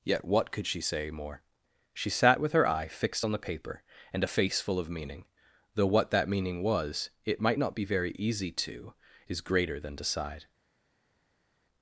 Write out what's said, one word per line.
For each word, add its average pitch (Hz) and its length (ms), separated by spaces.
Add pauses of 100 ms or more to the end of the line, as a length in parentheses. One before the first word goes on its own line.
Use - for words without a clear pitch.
Yet - 220
what 101 260
could 101 160
she 85 140
say 78 300
more? 73 300 (520)
She - 160
sat 123 300
with 151 140
her 160 140
eye 80 200
fixed - 380
on 107 80
the 107 80
paper, - 440 (300)
and 92 100
a 92 40
face - 360
full 92 180
of 87 100
meaning, 73 360 (500)
though 101 120
what 101 240
that 90 180
meaning 92 340
was 85 460 (160)
it 104 160
might 113 180
not 131 180
be 104 100
very 92 280
easy 101 380
to - 420 (360)
is 90 100
greater 85 400
than 73 160
decide. 73 520 (1300)